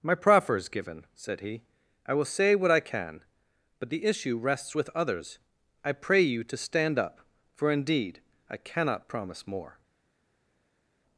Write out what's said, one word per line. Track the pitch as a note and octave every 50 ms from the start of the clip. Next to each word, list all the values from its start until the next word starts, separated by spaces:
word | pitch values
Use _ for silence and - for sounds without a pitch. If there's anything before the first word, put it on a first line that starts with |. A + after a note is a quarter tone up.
| -
"My | D#3+ F3
proffer | E3+ - G#3 G#3 F#3+ - - A#2+
is | F#2+ F2
given," | - - G#2+ F2 F2 D#2+ D#2+ - _ _
said | - - - G2 -
he. | G2 G#2 A2 A2 _ _ _ _ _ _ _ _ _
"I | - C#3
will | D3 D3
say | C#3+ - - G3 G3+ G#3
what | G3+ F#3 F3
I | E3 D#3
can; | - - - A2 F2+ E2 D#2 D#2 _ _ _ _ _ _ _ _ _ _ _
but | _ - A#2
the | D#3 D#3+ F3+
issue | G#3+ G#3+ - - C3+ A#2+
rests | A#2 A2+ C3+ C#3 C3+ - - -
with | - A3+ - -
others. | E3 E3+ C#3 G2 E2+ E2 - - _ _ _ _ _ _ _ _ _ -
I | C#3+
pray | C#3 - - - G3 G3
you | F3+ C#3+ A#2+ A2+
to | A2+ - -
stand | - - - - E3 D#3 D#3 D3
up, | B2 G2 E2 - - _ _ _ _ _ _ _
for | - D3+ D3+
indeed | D3 C#3+ C#3 C#3+ D#3+ C#3+ A2 F2+ - - _ _ _ _ _
I | _ -
cannot | - _ - - E3 E3 C#3+ A2+ F#2 _ _
promise | - A#2 G2+ F2+ F2 - -
more." | G2+ G2 F#2+ E2 C2+ - _ _ _ _ _ _ _ _ _ _ _ _ _ _ _ _ _ _ _ _ _ _ _ _ _ _ _ _